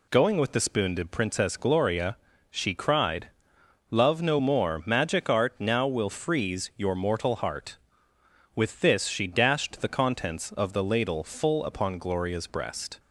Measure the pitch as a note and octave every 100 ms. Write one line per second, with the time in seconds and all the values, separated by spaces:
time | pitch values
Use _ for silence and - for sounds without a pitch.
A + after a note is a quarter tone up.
0 | _ B2+ F3+ G3 C3+ A#2 - G#2+ F#2+ F2
1 | E2+ - G#2+ - F#2+ - A#2+ D#3 B2 E2+
2 | F2 - _ _ _ - - E2 - D3+
3 | G2 E2 - _ _ _ _ _ _ A2+
4 | C3 D#3+ E3+ D3 C3+ C#3 F2 D#2+ E2+ A#2
5 | D#3+ F#3 - A2+ B2 _ G2+ A#2+ C3+ B2
6 | G2+ - - E3 F#2+ F#2 - - G2 F#2
7 | G2 A2 B2+ A#2 F#2+ C#2+ - - _ _
8 | _ _ _ _ _ - A2 - F3+ G2+
9 | - - F#2+ F2 B2 D3 - - - -
10 | B2+ B2+ F2+ D#2+ - - G2 G2+ G2 A#2
11 | G#2 D#2+ - - D#3 D#3 - - G2 F2+
12 | F2+ B2 F2 F2 - E2 B1 - - -
13 | _